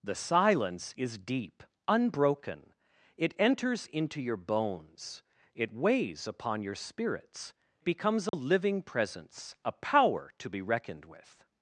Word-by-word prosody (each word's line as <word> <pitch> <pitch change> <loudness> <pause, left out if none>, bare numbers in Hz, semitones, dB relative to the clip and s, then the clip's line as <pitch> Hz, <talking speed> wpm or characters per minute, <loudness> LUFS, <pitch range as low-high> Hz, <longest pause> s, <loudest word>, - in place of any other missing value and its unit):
The - - -4
silence 170 - +3
is 125 -4 -4
deep, 115 - -5 0.3
unbroken. 145 -12 +2 0.4
It 165 0 0
enters 245 +1 +3
into 155 -1 -3
your 120 -4 -2
bones; 90 -5 -4 0.3
it 115 -2 -3
weighs 215 - +1
upon 110 0 -4
your 100 0 -5
spirits; 100 - -6 0.3
becomes 210 +5 +1
a 185 -8 -3
living 190 +7 +3
presence, - - -5
a - - -1
power - - +4
to - - -8
be 100 0 -6
reckoned 100 -6 -3
with. 80 0 -22
130 Hz, 130 wpm, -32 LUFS, -, 0.4 s, power